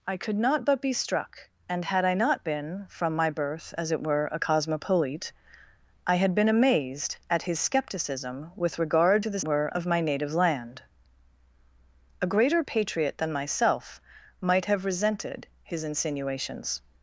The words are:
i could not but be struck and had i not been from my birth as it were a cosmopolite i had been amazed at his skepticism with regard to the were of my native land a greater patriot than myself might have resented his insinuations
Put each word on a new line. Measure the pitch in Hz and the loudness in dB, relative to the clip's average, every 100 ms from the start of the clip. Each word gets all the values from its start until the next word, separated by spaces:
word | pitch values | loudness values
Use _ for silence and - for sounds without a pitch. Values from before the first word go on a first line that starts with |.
| - | -6
i | 190 | -6
could | - 208 | -2 0
not | 233 302 | 2 2
but | 247 269 | 2 2
be | 269 | 0
struck | 247 - 165 - - - _ - | -2 0 -2 -2 -14 -20 _ -6
and | 180 | -4
had | 175 190 | 0 2
i | 185 | 2
not | 185 247 - | 2 2 0
been | 165 151 151 190 190 | 0 -2 -4 -8 -10
from | - 165 | -2 0
my | 160 160 | 2 0
birth | 151 143 160 - - | 0 -4 -4 -8 -6
as | 160 | -2
it | 165 | -2
were | 156 147 151 | 2 0 0
a | 156 | -2
cosmopolite | - 156 151 156 - 185 135 143 - - - - - _ _ _ - | 2 2 2 -4 2 2 2 -4 -10 -14 -20 -20 -20 _ _ _ 0
i | |
had | 180 190 | 2 4
been | 180 214 | 4 4
amazed | 220 262 185 131 139 - - _ | 4 4 4 0 -6 -8 -10 _
at | 170 | -2
his | - 165 | 0 -2
skepticism | - 269 - 175 - 135 131 127 160 | 0 0 -2 -6 -4 -6 -6 -8 -10
with | - 170 - | -2 -2 0
regard | 156 160 175 214 | 2 6 6 6
to | 214 | 2
the | 196 | -2
were | - 147 151 | 0 2 2
of | 180 175 | -2 0
my | 170 | 2
native | 160 139 147 | 2 0 0
land | 160 180 135 120 131 - _ _ _ _ _ _ _ _ _ _ _ _ _ | 2 2 2 -6 -14 -20 _ _ _ _ _ _ _ _ _ _ _ _ _
a | 185 | 0
greater | 202 269 339 | 2 2 2
patriot | 294 226 214 165 147 - | 0 -4 -2 -2 -2 -2
than | 160 | -4
myself | 147 147 - 220 123 - - _ - - _ | -4 -4 0 2 0 -6 -20 _ -20 -20 _
might | 180 185 | 0 0
have | 185 202 | 0 -2
resented | 190 180 214 208 - - - _ | -2 -2 -2 -2 -8 -10 -14 _
his | - 165 | -10 -6
insinuations | 156 151 156 143 139 135 - 131 - - _ _ | -4 -4 -4 -4 -4 -6 -8 -8 -8 -10 _ _